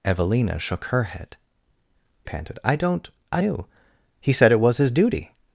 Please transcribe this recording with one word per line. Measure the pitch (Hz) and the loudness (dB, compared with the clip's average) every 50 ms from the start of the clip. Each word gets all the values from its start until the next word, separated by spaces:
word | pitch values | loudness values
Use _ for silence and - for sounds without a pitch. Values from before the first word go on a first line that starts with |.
| - | 0
Evelina | 98 92 87 87 92 110 123 120 92 85 82 | -2 0 0 0 0 0 0 0 -2 -4 -6
shook | - - 92 - - | -6 -6 -8 -8 -6
her | - - 127 117 | -4 -2 -2 -2
head. | 92 - 85 - _ - _ _ _ _ _ _ _ _ _ _ _ _ _ _ _ _ _ | -4 -8 -14 -16 _ -20 _ _ _ _ _ _ _ _ _ _ _ _ _ _ _ _ _
"Panted | _ - - 78 78 - - - - | _ -10 -10 -10 -10 -10 -14 -4 -2
"I | - 143 | -2 0
don't | 151 180 180 180 175 - - _ _ _ _ | 0 0 -2 -2 -4 -6 -12 _ _ _ _
I | - | -2
knew. | 170 190 208 175 - - _ _ _ _ _ _ _ _ _ _ _ | -2 0 -2 -2 -6 -8 _ _ _ _ _ _ _ _ _ _ _
He | - 135 | -2 0
said | 131 - 131 113 | 4 6 6 6
it | 117 110 | 6 6
was | 113 120 120 | 4 2 2
his | - 143 131 | 2 0 2
duty." | 120 151 208 240 - 78 80 - _ _ _ _ | 2 2 2 2 0 -4 -8 -12 _ _ _ _